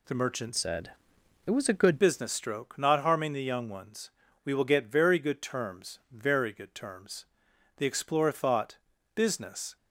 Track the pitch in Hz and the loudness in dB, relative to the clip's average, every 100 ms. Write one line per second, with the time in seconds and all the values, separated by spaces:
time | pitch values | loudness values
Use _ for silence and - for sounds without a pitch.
0 | - 127 127 - 117 120 - 85 - - | -6 -2 -2 -2 -6 -4 -4 -4 -8 -20
1 | _ _ _ _ - 247 269 196 185 143 | _ _ _ _ -2 0 0 4 4 6
2 | 190 - 117 - - 107 120 - 139 147 | 2 2 -6 -6 -6 -8 -10 0 4 4
3 | 147 160 156 143 131 123 117 95 95 107 | 4 2 0 -4 -4 -4 -6 -12 -14 -18
4 | - _ _ _ 143 139 131 143 110 147 | -18 _ _ _ -4 0 4 2 4 2
5 | 170 175 143 139 - 131 107 92 - - | 4 4 0 -4 -6 -6 -6 -8 -18 -20
6 | _ 117 139 139 113 101 98 - 107 92 | _ -4 0 2 0 -6 -16 -12 -12 -12
7 | 101 - - _ _ _ _ _ 139 - | -14 -16 -16 _ _ _ _ _ -4 -4
8 | - 160 156 131 135 117 - - _ _ | -4 0 0 0 0 0 -2 -14 _ _
9 | _ - 220 - 98 - - - _ | _ 0 0 0 -8 -12 -12 -14 _